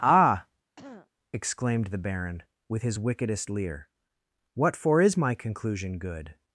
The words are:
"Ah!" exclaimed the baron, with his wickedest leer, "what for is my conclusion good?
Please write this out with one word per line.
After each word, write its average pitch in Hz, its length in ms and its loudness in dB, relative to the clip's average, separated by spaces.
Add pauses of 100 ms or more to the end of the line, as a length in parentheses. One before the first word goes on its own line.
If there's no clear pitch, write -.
"Ah!" 139 440 6 (840)
exclaimed 117 560 -2
the 101 100 -4
baron, 90 420 -6 (260)
with 113 140 -4
his 110 180 -2
wickedest 110 520 -2
leer, 90 400 -6 (640)
"what 156 200 0
for 160 280 4
is 190 160 4
my 131 160 2
conclusion 98 640 -6
good? 80 380 -10 (200)